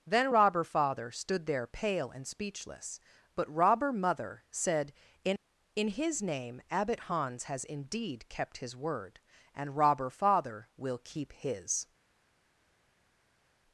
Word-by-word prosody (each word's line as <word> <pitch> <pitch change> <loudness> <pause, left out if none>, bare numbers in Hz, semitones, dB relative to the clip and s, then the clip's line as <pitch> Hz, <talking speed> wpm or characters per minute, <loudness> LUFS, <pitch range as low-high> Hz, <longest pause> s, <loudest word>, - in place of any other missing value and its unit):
Then 240 +9 +5
Robber 200 -7 +8
Father 135 -7 +1
stood 185 +6 -2
there 135 -7 -1
pale 195 - -1
and 130 +3 -13
speechless, 200 +5 -7 0.3
but 145 - -2
Robber 230 - +6
Mother 180 -8 -1
said 150 -5 +1 0.3
in 190 +1 +3 0.4
in 210 0 +2
his 295 +4 0
name, 130 -8 -4
"Abbot 210 +6 +1
Hans 140 -9 -2
has 135 -2 -5
indeed 145 - -6
kept - - -5
his 125 -3 -9
word, 135 - -5 0.3
and 140 0 -7
Robber 145 -4 +5
Father 135 - +3
will 130 -1 -4
keep 140 +3 -8
his." - - -1
155 Hz, 125 wpm, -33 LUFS, 130-200 Hz, 0.4 s, Robber